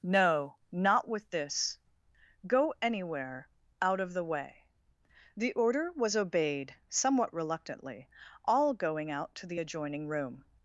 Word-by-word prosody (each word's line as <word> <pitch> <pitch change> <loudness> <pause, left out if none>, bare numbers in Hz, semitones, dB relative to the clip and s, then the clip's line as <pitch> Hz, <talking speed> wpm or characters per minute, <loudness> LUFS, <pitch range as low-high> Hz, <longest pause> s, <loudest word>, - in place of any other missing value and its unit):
"No, 175 -7 +4 0.2
not 190 +2 +4
with 215 -2 -5
this. 145 -5 0 0.7
Go 270 +6 +4
anywhere 160 - -3 0.3
out 185 +1 +3
of 185 -2 -3
the 180 -1 -1
way." 155 -4 -6 0.7
The 240 +4 0
order 280 +9 +2
was 225 -7 +1
obeyed 155 -8 0
somewhat 260 -3 +3
reluctantly, 165 0 -6 0.4
all 290 0 +5
going 155 - -2
out 145 0 -5
to 190 - -10
the 175 -1 -4
adjoining 150 -2 -5
room. 140 -3 -5
175 Hz, 130 wpm, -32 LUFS, 150-220 Hz, 0.7 s, all